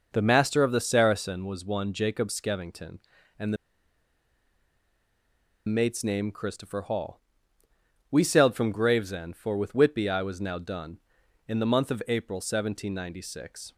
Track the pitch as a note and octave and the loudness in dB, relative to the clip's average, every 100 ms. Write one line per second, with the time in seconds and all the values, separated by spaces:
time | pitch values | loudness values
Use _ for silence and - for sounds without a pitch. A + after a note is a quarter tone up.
0 | _ A2+ G#2+ B2+ C3+ D3 C#3 A#2+ - A#2+ | _ 0 4 4 4 2 4 2 2 4
1 | A2+ G2+ - F2+ F#2+ F#2 F#2 G2+ G2+ F#2+ | 6 4 -2 -6 -6 -8 -4 -4 -4 -2
2 | G#2+ G#2+ G#2+ - G#2+ G2 F2 - E2 F2+ | -2 -2 -4 -4 -4 -4 -6 -12 -14 -16
3 | _ _ _ - G#2+ G#2+ _ _ _ _ | _ _ _ -8 -4 -4 _ _ _ _
4 | _ _ _ _ _ _ _ _ _ _ | _ _ _ _ _ _ _ _ _ _
5 | _ _ _ _ _ _ G#2+ A2 A#2 - | _ _ _ _ _ _ -2 2 2 0
6 | A2 G2+ G#2 - G#2 - - G2+ G2 G#2+ | -2 0 -2 -4 -8 -8 -8 -8 -4 -6
7 | E2 - _ _ _ _ _ _ _ _ | -6 -12 _ _ _ _ _ _ _ _
8 | _ C#3+ F3 D#3+ C3+ - A2+ G2 A#2 A#2 | _ 2 6 6 6 4 0 2 2 2
9 | F#2+ F#2+ E2 E2+ A2 G2+ G2+ B2 D3 C3 | 0 -8 -10 -8 -4 -2 -2 4 4 4
10 | G2+ F#2+ F#2+ F#2 G2 F2 F2 F#2 D#2+ - | 0 0 -2 -4 -4 -4 -6 -8 -10 -16
11 | _ _ _ _ - A2 A2 B2 C3+ A#2+ | _ _ _ _ -4 -2 2 2 0 -4
12 | - A#2 - F#2+ - A2 G#2+ G2+ G#2 F#2+ | -2 -4 -4 -8 -4 -2 -2 -6 -6 -6
13 | F2+ F2 - - B1+ - - | -8 -10 -12 -12 -14 -16 -18